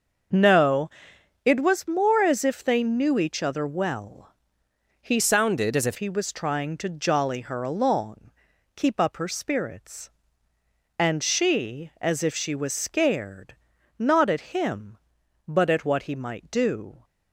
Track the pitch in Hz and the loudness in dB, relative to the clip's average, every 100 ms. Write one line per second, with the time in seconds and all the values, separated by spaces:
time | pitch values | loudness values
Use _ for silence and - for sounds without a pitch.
0 | _ _ _ 190 202 185 143 135 156 - | _ _ _ 4 8 8 6 2 -2 -10
1 | - - _ _ 247 269 311 381 - 339 | -20 -20 _ _ 2 4 2 0 -2 0
2 | 415 440 370 269 269 - - 240 233 233 | 4 4 4 2 0 -2 -2 0 0 0
3 | 294 254 156 - 147 143 147 151 190 117 | 0 0 -2 -2 -4 -2 -4 -2 -4 -4
4 | 101 - - _ _ _ _ _ _ _ | -8 -18 -20 _ _ _ _ _ _ _
5 | - 233 - 208 220 165 107 139 120 - | -2 0 4 2 2 2 2 2 0 -4
6 | 101 190 - - 156 143 143 165 190 156 | -6 -4 -6 -6 -4 -2 -4 -6 -8 -4
7 | - 147 139 123 120 127 127 175 262 175 | 0 2 0 -4 -6 -6 -4 0 0 0
8 | 107 - - _ _ _ _ - 285 - | -2 -14 -20 _ _ _ _ -2 -2 2
9 | 165 - 170 - - 277 135 - - - | -2 -2 -8 -8 -4 -4 -4 -12 -18 -20
10 | - _ _ _ _ _ _ _ _ - | -20 _ _ _ _ _ _ _ _ -2
11 | 165 156 - - 359 269 113 131 160 _ | 0 0 -2 0 2 0 -2 -10 -16 _
12 | 165 156 165 - - 143 143 - - 311 | -4 0 -2 -2 -6 -4 -4 -6 -4 0
13 | 320 160 101 95 - - _ _ _ _ | 0 0 -6 -14 -20 -20 _ _ _ _
14 | 240 320 254 156 - 370 285 104 104 117 | 2 2 2 0 -2 -4 -4 -4 -12 -20
15 | _ _ _ _ - 156 170 160 147 139 | _ _ _ _ -2 0 2 2 2 -2
16 | - 135 123 117 - 233 247 113 104 - | -2 -8 -8 -10 -4 0 0 -2 -10 -18
17 | _ _ _ | _ _ _